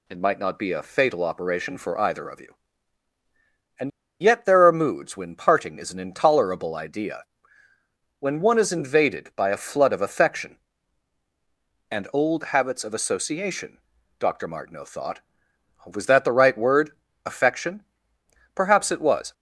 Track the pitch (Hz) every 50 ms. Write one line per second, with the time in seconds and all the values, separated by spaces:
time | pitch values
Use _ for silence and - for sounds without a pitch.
0 | _ _ 95 90 92 98 98 - 101 95 92 - 107 92 87 76 - - - -
1 | 135 123 - 87 87 82 80 - 90 90 87 87 - - - - - 92 85 -
2 | 104 92 82 - 71 - - - - - _ _ _ _ _ _ _ _ _ _
3 | _ _ _ _ _ _ _ _ _ _ _ _ _ _ _ - 127 139 _ _
4 | _ _ _ _ 165 214 240 233 _ 202 190 185 180 175 165 160 160 135 87 71
5 | 71 - - 98 90 85 82 - - - 165 151 - 87 78 69 85 - 92 92
6 | 92 95 90 - - 156 151 143 110 92 92 82 90 82 80 78 82 82 - 104
7 | 107 85 65 - - _ _ _ _ _ _ _ _ _ _ _ _ _ _ _
8 | _ _ _ _ - 139 147 156 180 226 233 226 208 - 180 165 143 127 135 156
9 | 151 131 90 71 - - _ - 98 98 101 - - - - 143 143 123 107 90
10 | 101 95 - - 170 151 - - - - - _ _ _ _ _ _ _ _ _
11 | _ _ _ _ _ _ _ _ _ _ _ _ _ _ _ _ _ _ 113 104
12 | 98 - - 143 151 160 165 156 - - - 139 127 131 123 - - 110 104 110
13 | - - 98 92 - - 151 165 202 196 165 - - - _ _ _ _ _ _
14 | _ _ _ _ 120 92 - - - 85 80 78 - - 85 73 71 - - -
15 | 65 - - - _ _ _ _ _ _ _ _ _ _ _ _ _ 90 90 104
16 | 95 - 131 135 - 135 117 127 131 135 117 107 110 127 135 147 156 156 _ _
17 | _ _ _ _ _ - - - 135 123 - - - 170 190 208 _ _ _ _
18 | _ _ _ _ _ _ _ _ _ _ _ - 190 190 208 190 - - 180 -
19 | 156 147 107 65 - - _ _